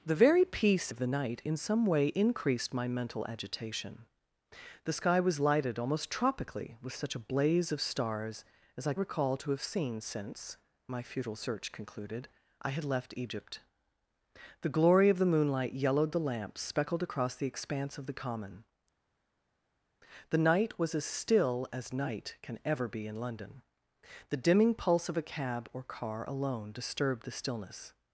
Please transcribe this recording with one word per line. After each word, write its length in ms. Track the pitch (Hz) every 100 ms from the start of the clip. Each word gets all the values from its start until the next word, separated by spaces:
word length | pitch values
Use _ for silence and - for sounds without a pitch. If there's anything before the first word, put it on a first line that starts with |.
The 120 | 160
very 300 | 156 254 349
peace 440 | 370 - 214 185 -
of 120 | 117
the 60 | 127
night 340 | 139 127 120
in 120 | 151 156
some 280 | - 220
way 240 | 220 151 143
increased 640 | 185 220 233 143 123 -
my 140 | 127 123
mental 400 | 123 120 117 -
agitation. 800 | 113 101 - 113 107 98 - - _ _ _ _ - - -
The 80 | -
sky 260 | 156 180 180
was 220 | 180 147
lighted 400 | 143 151 131 113
almost 320 | 123 156 -
tropically 640 | - 254 - - 104 - 113
with 140 | 127
such 220 | - 143 120
a 80 |
blaze 480 | 110 135 147 175 165
of 80 | 147
stars 640 | - - 117 107 110 110 - _ _ -
as 100 | 147
I 80 | 165
recall 380 | 190 - 135 131
to 140 | 147
have 120 | 139
seen 380 | - 208 139 110
since, 560 | - 110 101 - - - _ _ -
my 140 | 123
futile 340 | 123 135 120 107
search 340 | - 107 -
concluded, 600 | - 107 - 104 113 127 _ _ _
I 80 | 135
had 160 | 139
left 280 | 147 131 - -
Egypt. 420 | 117 110 - - _ _ _ _ _ _ _ - - -
The 140 | 156
glory 340 | 156 165 185 202
of 100 | 180
the 60 |
moonlight 480 | 185 160 147 135 127
yellowed 400 | 135 135 139 156
the 80 | 170
lamps 400 | 147 120 98 -
speckled 420 | - - 143 170
across 320 | 160 139 127
the 120 | - 135
expanse 520 | - - 139 139 -
of 80 | 135
the 60 |
common. 500 | 131 131 113 98 101 - _ _ _ _ _ _ _ _ _ _ _ _ _ _ - -
The 80 | 160
night 420 | 160 175 220 -
was 160 | 165
as 80 | 156
still 640 | - - - 220 139 123 135
as 180 | 131 -
night 460 | 131 139 110 - -
can 180 | - 117
ever 240 | 147 147 120
be 180 | 110
in 120 | 107 110
London. 460 | 120 110 101 131 _ _ _ _ - - -
The 80 | 139
dimming 380 | 165 190 226
pulse 340 | 220 - 170 -
of 80 | 160
a 120 | 156
cab 400 | - 131 120 117
or 100 | 123
car 400 | 131 - 113 110
alone 460 | - 139 139 120 107
disturbed 520 | 107 - - 139 120
the 80 | 127
stillness. 640 | - - 117 92 - - _ _